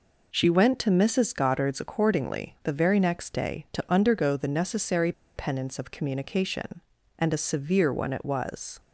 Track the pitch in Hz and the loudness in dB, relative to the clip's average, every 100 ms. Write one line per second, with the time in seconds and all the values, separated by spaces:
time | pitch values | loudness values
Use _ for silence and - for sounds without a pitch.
0 | _ _ _ - 170 170 233 262 214 180 | _ _ _ 2 4 6 4 4 2 4
1 | 220 - 233 - 135 131 139 135 - - | 4 2 0 0 0 2 -2 -2 -8 0
2 | 214 185 - 50 - - - 143 170 202 | 2 2 -2 -6 -8 -6 -6 0 2 4
3 | 185 175 - - 85 - - - - 180 | 2 0 -6 -4 -4 -6 -8 -8 2 4
4 | 214 214 147 139 139 147 180 214 - 175 | 4 4 2 0 0 -2 -2 -4 -2 0
5 | 170 - _ - - 135 131 - 131 - | 0 -2 _ -8 -4 -4 -4 -8 -10 -6
6 | 147 135 135 190 190 - - 170 _ _ | -4 -4 -2 -2 -2 -4 -8 -12 _ _
7 | _ _ 165 156 - 151 143 196 156 123 | _ _ 0 0 -2 -4 0 2 4 2
8 | 143 135 135 139 - - - - _ | -2 -4 -2 -4 -4 -8 -14 -16 _